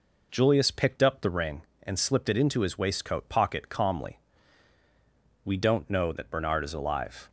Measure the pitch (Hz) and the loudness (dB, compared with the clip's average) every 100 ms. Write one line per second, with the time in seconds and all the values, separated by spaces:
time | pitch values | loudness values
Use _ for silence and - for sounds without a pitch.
0 | _ _ _ - 131 139 131 - 135 - | _ _ _ 2 4 6 2 0 -2 4
1 | 135 - 101 87 80 73 - _ - 92 | 2 2 -4 -2 -4 -6 -14 _ -8 -4
2 | - 135 - 104 143 131 95 - 95 - | 0 0 0 2 2 2 -2 0 -2 -2
3 | - 82 - - 101 76 - - 101 85 | -4 -6 -2 0 0 -2 -8 -2 0 -2
4 | 52 - _ _ _ _ _ _ _ _ | -6 -14 _ _ _ _ _ _ _ _
5 | _ _ _ _ 101 98 110 110 - 95 | _ _ _ _ -6 0 2 2 0 -2
6 | 85 80 - 82 80 80 73 78 71 71 | 0 -4 -8 -4 -2 -2 -2 -6 -4 -4
7 | 60 - - | -6 -12 -20